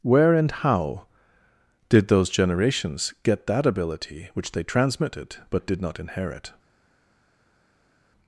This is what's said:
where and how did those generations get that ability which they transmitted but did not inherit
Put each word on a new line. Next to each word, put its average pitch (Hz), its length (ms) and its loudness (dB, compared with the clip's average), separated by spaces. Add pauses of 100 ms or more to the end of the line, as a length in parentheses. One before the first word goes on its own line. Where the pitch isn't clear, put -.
where 147 320 4
and 160 180 2
how 90 540 -2 (840)
did 104 180 6
those 95 220 4
generations 92 840 -2 (100)
get 107 240 0
that 123 180 -2
ability 85 680 -4
which - 200 -8
they 85 100 -6
transmitted 123 760 -4 (120)
but 92 180 -2
did 95 140 -2
not 82 180 -6
inherit 85 540 -10 (1700)